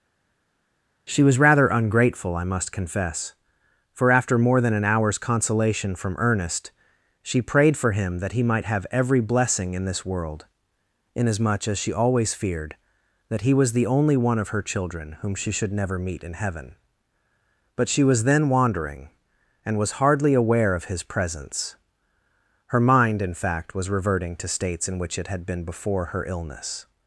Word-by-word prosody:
She 145 - +3
was 140 -3 +6
rather 150 -2 +8
ungrateful, 115 -5 +1
I 85 - -4
must 95 0 -3
confess, 90 -2 -5 0.6
for 125 0 +4
after 125 -1 +4
more 125 +2 +4
than 120 -3 +1
an 105 0 -1
hour's 110 0 +2
consolation 110 -4 0
from 95 0 -7
Ernest 105 -8 -1 0.5
she 130 - 0
prayed 145 +6 +4
for 120 -3 +1
him 95 -4 -3
that 100 +3 -6
he 125 - +1
might 115 -3 0
have 105 -3 -3
every 130 0 +2
blessing 115 -5 +1
in 95 +1 -5
this 95 0 -4
world, 85 -5 -7 0.7
inasmuch 110 -3 0
as 105 -3 -2
she 95 - -3
always 115 0 +2
feared 80 -7 -6 0.5
that 110 -1 -3
he 135 +6 +3
was 135 -3 +3
the 120 0 +1
only 140 +2 +3
one 120 -1 +1
of 105 -3 -4
her 100 - -3
children 85 -5 -7
whom 100 -2 -5
she 105 +2 -4
should 105 0 -2
never 100 -2 -3
meet 90 -2 -7
in 85 0 -11
heaven; 85 -9 -8 1.0
but 125 0 -1
she 145 - +3
was 130 -5 +4
then 145 +2 +4
wandering, 80 - 0 0.6
and 110 -1 -3
was 105 +6 -1
hardly 145 0 +4
aware 115 -5 +3
of 90 +3 -6
his 85 -2 -5
presence; 85 -9 -5 0.9
her 120 -1 +1
mind 120 -4 +5
in 90 -2 -4
fact 85 -1 -5
was 95 -1 -5
reverting 95 -3 -2
to 90 - -9
states 90 -1 -3
in 95 - -6
which 90 0 -5
it 90 - -7
had 95 -3 -8
been 90 -2 -6
before 90 +1 -5
her 90 - -5
illness. 85 -5 -8
105 Hz, 175 wpm, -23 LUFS, 90-120 Hz, 1.0 s, rather